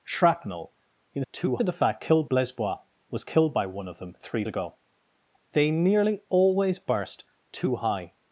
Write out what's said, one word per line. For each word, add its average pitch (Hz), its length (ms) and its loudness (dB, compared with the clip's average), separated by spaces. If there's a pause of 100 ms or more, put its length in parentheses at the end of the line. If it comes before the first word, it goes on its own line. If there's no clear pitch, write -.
shrapnel, 101 680 0 (420)
in 139 180 -4
too - 300 -2
of 208 60 2
the 180 60 -2
fact 110 300 0
killed 160 300 2
Blesbois 120 500 -2 (320)
was 120 140 -4
killed 160 300 2
by 104 120 0
one 95 220 -8
of 87 100 -12
them 90 200 -10
three - 280 -4
ago. 92 280 -6 (800)
They 151 180 2
nearly 202 580 2
always 190 500 2
burst - 460 -4 (260)
too 127 260 -2
high. 98 360 -4 (180)